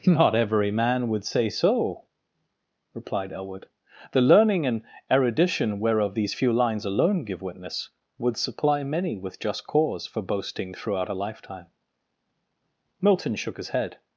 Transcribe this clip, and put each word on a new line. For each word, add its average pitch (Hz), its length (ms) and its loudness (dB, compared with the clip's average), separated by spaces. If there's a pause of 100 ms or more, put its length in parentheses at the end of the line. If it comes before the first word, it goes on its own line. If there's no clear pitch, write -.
"Not 151 300 6
every 107 360 2
man 120 380 0
would 107 140 -2
say 117 260 -2
so," 180 560 0 (880)
replied 101 380 -6
Elwood, 95 360 -10 (460)
"the 135 80 4
learning 180 440 6
and 117 160 -2 (300)
erudition 127 680 2
whereof 107 360 0
these 104 200 -2
few 123 220 0
lines 113 320 0
alone 139 380 2
give 95 180 -6
witness, 90 480 -8 (280)
would 120 200 0
supply 143 460 -2
many 147 340 -4
with 92 220 -8
just - 260 -4
cause 143 400 0
for - 160 -4
boasting 98 520 -4
throughout 98 360 -4
a 101 40 -4
lifetime." 95 540 -8 (1300)
Milton 180 340 2
shook - 220 -6
his 92 120 -10
head. 113 280 -4 (180)